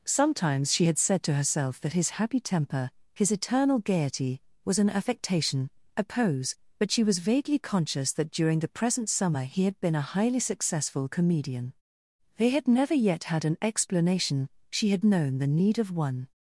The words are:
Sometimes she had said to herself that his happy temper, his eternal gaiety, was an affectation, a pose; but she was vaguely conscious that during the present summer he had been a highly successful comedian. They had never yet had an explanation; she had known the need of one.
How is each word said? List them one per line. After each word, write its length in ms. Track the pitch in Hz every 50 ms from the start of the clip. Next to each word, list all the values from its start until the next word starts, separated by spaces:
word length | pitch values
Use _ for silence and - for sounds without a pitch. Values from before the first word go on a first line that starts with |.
| _
Sometimes 680 | - - - 277 311 294 - 185 151 139 135 139 - -
she 140 | - 180
had 120 | 165 156
said 260 | - - - 196 175 -
to 120 | - 143
herself 460 | 143 143 - - 156 139 131 127 -
that 120 | - 151 156
his 180 | 180 160 -
happy 280 | - - 214 226 - 254
temper, 500 | _ - 190 165 143 - - 135 127 131 _ - - _ _
his 180 | - 214 -
eternal 480 | 220 190 - - 240 262 277 277 277 240
gaiety, 640 | - - 190 170 147 135 - - 135 127 127 131 _ - - _ _
was 160 | 190 190 185
an 100 | 202 208
affectation, 800 | - 202 - - 240 - - - 185 165 143 - - 135 131 135 _ - - - _
a 60 | - 202
pose; 520 | - - 247 240 190 143 131 131 - - _ - - _ _
but 100 | 214 202
she 140 | - 247 226
was 160 | 208 196 180
vaguely 400 | 170 208 233 285 - - 294 285
conscious 540 | - - 208 185 156 - - 143 135 - -
that 180 | - 151 160
during 280 | - - 165 160 160 160
the 140 | 160 - _
present 360 | - 220 247 - 254 220 202
summer 340 | - - 196 180 151 135 131
he 220 | 131 - 190 185
had 120 | 202 190 _
been 140 | - 170 160
a 120 | 151 143
highly 320 | - - 185 214 247 247 254
successful 680 | - - 196 _ - - 180 156 - - - 143 135 131
comedian. 640 | - 180 175 175 175 156 - - 127 123 123 127 - _ _ _ _ _ _ _ _ _ _ _ _
They 140 | - 220 247
had 160 | 254 302 -
never 260 | 254 233 254 277 - 339
yet 320 | 277 226 202 165 175 -
had 180 | - 165 160 -
an 140 | 156 160 -
explanation; 880 | - 220 - - - - 190 175 165 180 185 180 - - 143 135 135 - - - _ _
she 200 | - - 226 202
had 120 | 196 180 208
known 340 | 214 202 175 151 135 131
the 100 | 131 139
need 320 | 143 147 165 190 208 214 226
of 120 | 220 190
one. 360 | 180 165 151 135 127 127 127 - _ _ _ _